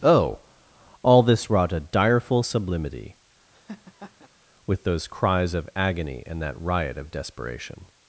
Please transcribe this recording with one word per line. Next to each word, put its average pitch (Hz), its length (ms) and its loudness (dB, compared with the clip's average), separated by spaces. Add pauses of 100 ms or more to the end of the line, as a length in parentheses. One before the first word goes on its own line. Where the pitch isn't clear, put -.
Oh! 101 360 4 (640)
all 127 180 8
this 117 300 2
wrought 90 200 4
a 85 80 -2
direful 113 640 2
sublimity, 87 760 -4 (1500)
with 98 180 -2
those 85 240 -2
cries 90 460 0
of 82 200 -6
agony 85 520 -4
and 82 160 -8
that 73 180 -8
riot 82 380 -4
of 76 120 -14
desperation. 60 800 -12 (180)